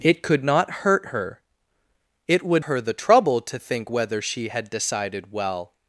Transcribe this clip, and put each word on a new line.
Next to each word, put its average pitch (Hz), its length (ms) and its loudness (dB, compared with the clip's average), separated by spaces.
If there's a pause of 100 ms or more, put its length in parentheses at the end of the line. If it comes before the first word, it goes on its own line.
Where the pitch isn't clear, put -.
It 170 200 2
could 143 220 0
not 143 280 2
hurt - 360 0
her. 98 340 -8 (840)
It 175 160 2
would 165 220 2
her 143 200 -2
the 113 120 -4
trouble 170 500 4
to - 160 -10
think 117 320 -6
whether 113 320 -2
she 113 280 -6
had 110 220 -6
decided 101 640 -6
well. 95 420 -6 (140)